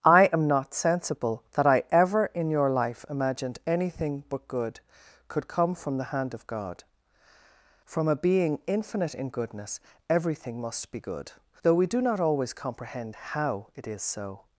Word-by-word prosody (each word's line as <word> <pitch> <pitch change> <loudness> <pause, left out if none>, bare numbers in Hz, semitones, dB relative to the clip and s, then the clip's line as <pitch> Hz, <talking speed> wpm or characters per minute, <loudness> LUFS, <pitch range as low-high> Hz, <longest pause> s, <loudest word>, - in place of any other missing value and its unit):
I 180 +4 +11
am 160 -2 +3
not 140 -1 +2
sensible 155 -10 0
that 145 0 +4
I 130 -3 +7
ever 185 +6 +6
in 170 -2 -1
your 145 -3 +3
life 120 -4 -1
imagined 130 -3 -3
anything 165 -4 -1
but 135 0 -6
good 120 -4 -4 0.5
could - - -4
come 175 +1 +1
from 145 -5 -4
the 130 - -3
hand 135 -2 -3
of 115 - -12
God. 100 -6 -7 1.0
From 160 -1 -1
a 155 - +4
Being 180 -1 +3
infinite 200 -3 -2
in 135 0 -6
goodness 110 -4 -6 0.3
everything 160 -8 0
must 115 -1 -6
be - - -8
good, - - -9 0.3
though 165 0 +6
we 180 +2 +5
do 240 +7 0
not 240 -5 +1
always 150 -7 +1
comprehend 120 -3 -8
how 140 -8 -4
it - - -13
is 105 -3 -7
so. 100 -2 -5
140 Hz, 170 wpm, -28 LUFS, 120-170 Hz, 1.0 s, I